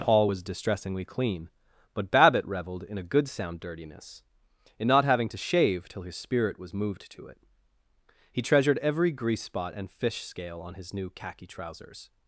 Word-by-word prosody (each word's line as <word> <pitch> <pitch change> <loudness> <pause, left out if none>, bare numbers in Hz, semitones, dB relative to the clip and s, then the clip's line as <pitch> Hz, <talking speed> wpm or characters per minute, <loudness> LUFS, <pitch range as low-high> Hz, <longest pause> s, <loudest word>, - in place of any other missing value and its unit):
Paul 110 -2 +6
was 100 -2 -1
distressingly 95 0 -4
clean, 95 -7 -4 0.4
but - - -5
Babbitt - - +8
reveled 90 -1 -7
in 105 - -9
a 90 -3 -9
good 145 0 +3
sound 85 -9 -7
dirtiness, 80 -3 -13 0.6
in 110 - -2
not 135 +2 +7
having 125 -4 +3
to 115 - -11
shave 95 - +2
till 95 - -11
his 90 -2 -11
spirit 115 -3 -1
was 90 -2 -14
moved 100 -1 -5
to - - -16
it. - - -20 0.9
He 125 - -2
treasured 145 +3 +4
every 160 +4 +2
grease 115 -6 -2
spot 90 -1 -6
and 95 -2 -9
fish - - -3
scale 85 -2 -10
on 90 +2 -12
his 95 0 -13
new 95 -2 -6
khaki - - -12
trousers. - - -13
100 Hz, 180 wpm, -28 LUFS, 90-120 Hz, 0.9 s, Babbitt